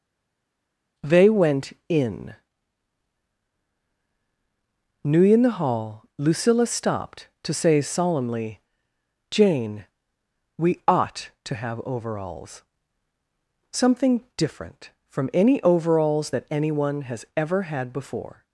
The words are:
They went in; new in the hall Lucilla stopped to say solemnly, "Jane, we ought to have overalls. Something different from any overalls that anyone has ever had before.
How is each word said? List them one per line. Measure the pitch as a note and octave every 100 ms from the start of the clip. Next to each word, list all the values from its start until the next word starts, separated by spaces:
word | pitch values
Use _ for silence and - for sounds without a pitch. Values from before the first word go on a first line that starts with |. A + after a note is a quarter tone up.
| _ _ _ _ _ _ _ _ _ _
They | C#3+ F3 G3+
went | A3 D#3+ C#3 - - _
in; | D#3+ A#2+ D2+ B1+ - _ _ _ _ _ _ _ _ _ _ _ _ _ _ _ _ _ _ _ _ _ _ _ _ _ _
new | D3 D#3+
in | F#3+ A3+
the | B3
hall | F#3+ C#3+ A#2 A2 G#2+ _ -
Lucilla | C#3+ E3 A#3 A#3 A#3
stopped | - G#3 A#2+ - - - _
to | -
say | D#3 F3 D3+
solemnly, | C#3 - F3+ D#3 B2 A#2 A2 G#2 _ _ _ _ _ _ _
"Jane, | - G#3 D3 A2 G#2+ - _ _ _ _ _ _ -
we | E3+ - -
ought | F3+ G2 - - _
to | - G#2
have | A#2+ A#2
overalls. | - B2 A2+ G#2 F#2+ E2 - - _ _ _ _ _ _ _ _ _ _ _
Something | - B3+ B3 C4 A#3+ _ -
different | D3 - E2 - - _ _
from | - C3+
any | - A3 C#4
overalls | F3+ F3 E3 D#3+ D#3 D3+ D3+
that | B2 -
anyone | D3 D3+ D3+ C#3+ C#3+
has | B2 A#2 - -
ever | D#3 F#3+
had | E3+ D3 B2+
before. | C3+ - A2+ - - _